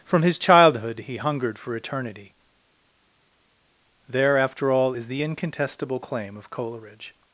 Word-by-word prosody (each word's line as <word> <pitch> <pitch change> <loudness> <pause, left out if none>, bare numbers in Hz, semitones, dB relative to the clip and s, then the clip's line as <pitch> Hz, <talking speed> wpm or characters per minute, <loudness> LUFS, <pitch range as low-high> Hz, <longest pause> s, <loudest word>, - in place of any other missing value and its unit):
"From 180 -3 +1
his 175 -2 +2
childhood 135 -11 +6
he 120 +2 -10
hungered 125 -6 -4
for 120 - -8
eternity." 115 -5 -9 1.8
There, 135 +2 +2
after 135 0 0
all, 130 0 +2
is 120 -2 -8
the 135 +4 -5
incontestable 150 -4 -4
claim 105 -5 -9
of 105 - -20
Coleridge. 115 -3 -11
130 Hz, 130 wpm, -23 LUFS, 115-145 Hz, 1.8 s, childhood